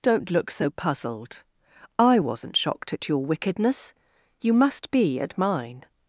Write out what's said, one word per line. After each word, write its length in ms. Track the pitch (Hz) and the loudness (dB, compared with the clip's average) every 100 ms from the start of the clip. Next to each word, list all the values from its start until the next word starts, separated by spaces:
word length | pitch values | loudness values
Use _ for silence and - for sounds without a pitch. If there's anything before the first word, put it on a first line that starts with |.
Don't 300 | 247 226 - | 4 2 2
look 180 | 170 - | -2 -2
so 200 | - 143 | -4 -4
puzzled. 720 | - 170 139 117 113 120 - _ _ _ - - - | -2 -4 -2 -6 -8 -12 -18 _ _ _ -20 -8 2
I 200 | 240 240 | 4 6
wasn't 380 | 139 117 - - | 2 -4 -4 -4
shocked 380 | 156 - - | -2 -4 -8
at 140 | - - | -8 -2
your 160 | 147 | -2
wickedness 680 | 135 156 190 180 226 269 - _ _ _ _ _ | 0 -2 -2 0 0 0 -8 _ _ _ _ _
you 120 | 226 | 2
must 360 | 233 277 - - | 4 4 0 -2
be 300 | 262 185 127 | 2 2 0
at 160 | 139 - | -4 -2
mine. 480 | 190 170 120 127 - _ | 0 -2 -6 -14 -20 _